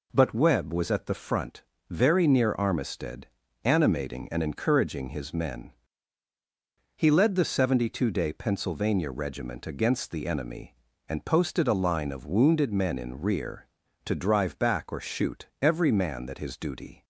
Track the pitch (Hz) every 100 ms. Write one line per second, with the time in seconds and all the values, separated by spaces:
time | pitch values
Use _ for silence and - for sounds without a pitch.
0 | _ 123 131 110 160 117 76 85 85 104
1 | - 98 - 104 62 - _ _ _ 85
2 | 131 180 160 131 110 - 101 82 67 -
3 | 60 62 - _ _ _ 117 160 143 76
4 | 65 65 62 85 78 71 - 147 87 71
5 | 65 73 69 85 78 60 - _ _ _
6 | _ _ _ _ _ _ _ _ _ _
7 | 156 151 214 185 165 - 127 131 117 -
8 | 120 95 80 - 113 98 101 78 107 101
9 | 73 64 73 69 62 60 90 69 113 127
10 | - 82 76 78 60 57 55 _ _ _
11 | _ - - 160 180 - 131 98 92 82
12 | 73 67 69 95 143 156 135 98 92 65
13 | 62 67 90 87 57 53 - _ _ _
14 | - 82 95 107 92 - 120 92 - 76
15 | - - 87 - - _ 147 165 165 104
16 | 87 64 64 67 71 - 76 65 - -